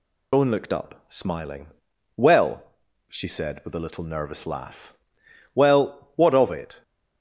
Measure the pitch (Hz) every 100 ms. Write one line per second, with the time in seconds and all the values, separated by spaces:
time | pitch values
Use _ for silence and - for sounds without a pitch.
0 | _ _ _ 135 135 104 - 82 - -
1 | _ - 95 82 76 71 - _ _ _
2 | _ - 131 160 78 - - _ _ _
3 | _ - 95 - 78 69 - 85 82 -
4 | 82 78 73 76 82 71 65 - - _
5 | _ _ _ _ _ - 143 143 127 -
6 | _ - 165 135 120 76 - - _ _
7 | _ _